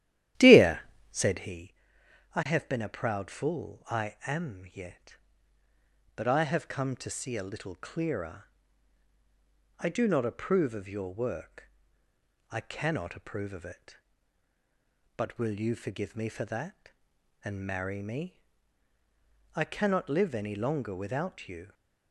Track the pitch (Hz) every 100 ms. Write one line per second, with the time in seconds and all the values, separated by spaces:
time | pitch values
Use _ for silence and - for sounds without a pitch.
0 | _ _ _ _ 254 185 87 78 - -
1 | - - 110 90 - 87 90 _ _ _
2 | _ - _ 180 151 160 - 120 104 -
3 | 120 101 98 - 143 165 92 95 - 117
4 | 107 - - 151 165 92 92 95 90 -
5 | - - _ _ _ _ _ _ _ _
6 | _ - 113 143 156 160 - - 135 127
7 | - - 135 113 95 107 98 87 - 165
8 | 165 117 80 - - _ _ _ _ _
9 | _ _ _ _ _ _ _ - 175 170
10 | 233 151 120 - - 190 139 110 98 101
11 | 92 95 123 82 - - - _ _ _
12 | _ _ _ _ _ 113 - - 151 143
13 | 85 - - 104 101 95 85 - - -
14 | _ _ _ _ _ _ _ _ _ _
15 | _ - 110 - 113 101 110 113 - 101
16 | 101 113 110 - 110 113 165 - - _
17 | _ _ _ _ 107 101 98 95 95 101
18 | 101 123 180 _ _ _ _ _ _ _
19 | _ _ _ _ _ - 156 - 208 185
20 | - 147 202 117 104 101 120 156 107 92
21 | 101 131 185 - - 85 95 _ _ _
22 | _